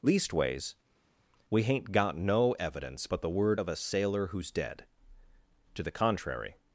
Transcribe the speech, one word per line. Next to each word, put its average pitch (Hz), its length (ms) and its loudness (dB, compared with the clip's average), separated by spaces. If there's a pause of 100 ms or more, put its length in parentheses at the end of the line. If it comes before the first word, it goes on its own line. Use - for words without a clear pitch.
Leastways, 78 680 0 (760)
we 110 140 4
hain't 131 260 0
got 98 260 2
no 104 380 4
evidence 69 540 -6
but - 160 -2
the 82 80 -2
word 104 320 2
of 90 80 -4
a 82 80 -2
sailor 101 520 -2
who's 90 220 -6
dead, - 360 -6 (880)
to 85 80 -6
the 78 80 -4
contrary. 65 640 -2 (200)